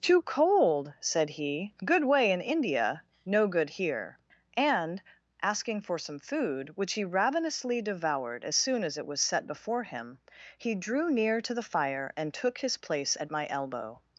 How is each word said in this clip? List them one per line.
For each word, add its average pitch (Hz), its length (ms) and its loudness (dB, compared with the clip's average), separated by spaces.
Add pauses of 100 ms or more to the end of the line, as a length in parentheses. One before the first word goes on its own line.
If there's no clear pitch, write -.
"Too 349 200 6
cold," 220 760 4
said 156 300 0
he, 147 460 -4 (100)
"good 311 200 4
way 254 260 4
in 180 100 0
India, 156 600 0 (200)
no 208 220 4
good 170 240 0
here." 135 480 -4 (400)
And, 196 420 2 (440)
asking 208 380 -2
for 170 180 -4
some 147 180 -10
food, 156 580 -4
which 190 180 -2
he 214 100 -2
ravenously 240 800 0
devoured 151 600 -2
as 151 120 -2
soon 247 320 0
as 151 120 -2
it 147 100 -6
was 143 140 -6
set - 240 0
before 226 380 -4
him, 123 360 -10 (380)
he 226 200 -2
drew 269 340 0
near 226 300 2
to 240 120 -6
the 226 100 -2
fire 139 540 -2
and 156 160 -4
took - 260 -2
his - 180 -2
place 143 420 -2
at 151 140 -6
my 151 160 -2
elbow. 123 540 -6 (180)